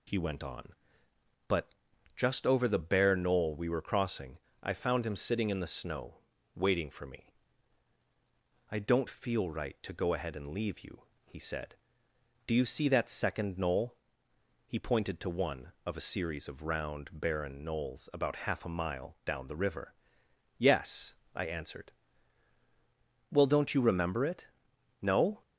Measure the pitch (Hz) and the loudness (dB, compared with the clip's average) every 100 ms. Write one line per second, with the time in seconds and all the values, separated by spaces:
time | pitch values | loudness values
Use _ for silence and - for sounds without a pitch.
0 | - 101 80 71 69 62 - - _ _ | -2 -2 -2 -4 -8 -10 -16 -20 _ _
1 | _ _ _ _ _ 95 - _ _ _ | _ _ _ _ _ 0 0 _ _ _
2 | _ - 127 - 131 131 120 98 82 95 | _ 0 0 2 2 4 4 0 2 4
3 | 98 92 90 90 80 76 85 82 - 104 | 6 4 4 4 2 -2 -2 -2 0 0
4 | 95 - 67 65 _ _ - 92 127 123 | 0 -4 -10 -14 _ _ -6 -4 0 0
5 | 113 98 - 117 107 98 87 - 87 73 | 0 -2 0 0 2 0 -2 -4 -4 -6
6 | 60 - _ _ _ - 95 87 76 - | -8 -16 _ _ _ 0 2 2 -2 -10
7 | 69 65 _ _ _ _ _ _ _ _ | -14 -14 _ _ _ _ _ _ _ _
8 | _ _ _ _ _ _ _ 107 104 127 | _ _ _ _ _ _ _ -6 2 2
9 | 123 - 123 117 90 78 71 - - 87 | 2 -6 -2 0 0 -2 -6 -8 -12 -2
10 | 87 78 82 78 71 85 110 - - - | 0 0 -4 -6 -6 -4 -4 -6 -14 -18
11 | _ _ _ 82 - 69 - - _ _ | _ _ _ -10 -6 -6 -8 -16 _ _
12 | _ _ _ _ - 120 127 - 147 127 | _ _ _ _ 2 2 2 2 4 4
13 | - - 101 - 101 92 90 90 120 _ | 2 0 0 0 -2 0 2 2 0 _
14 | _ _ _ _ _ _ _ 113 - 117 | _ _ _ _ _ _ _ -6 2 2
15 | 104 87 95 85 85 67 69 _ - 78 | 2 -4 -4 -2 -2 -4 -12 _ -8 -4
16 | - 101 85 76 - 69 78 80 76 73 | -2 -2 -2 -4 -8 -6 -4 -2 -2 -6
17 | 71 78 82 78 71 69 78 78 69 65 | -10 -4 -2 -2 -4 -8 -6 -4 -4 -8
18 | - 82 78 - - 90 90 85 82 67 | -12 -4 -4 -2 -4 -4 -4 -4 -2 -4
19 | 65 - - 71 65 76 98 71 - _ | -8 -8 -6 -6 -6 -2 -2 -2 -12 _
20 | _ _ _ _ _ _ 123 101 - - | _ _ _ _ _ _ 4 6 2 -4
21 | - - _ - 87 82 80 - - _ | -4 -12 _ -6 -4 -4 -8 -12 -16 _
22 | _ _ _ _ _ _ _ _ _ _ | _ _ _ _ _ _ _ _ _ _
23 | _ _ _ 147 139 147 147 143 120 92 | _ _ _ 4 6 6 4 4 4 4
24 | 87 101 143 180 - _ _ _ _ _ | 2 0 -2 -4 -14 _ _ _ _ _
25 | 98 98 180 208 _ | 4 4 4 0 _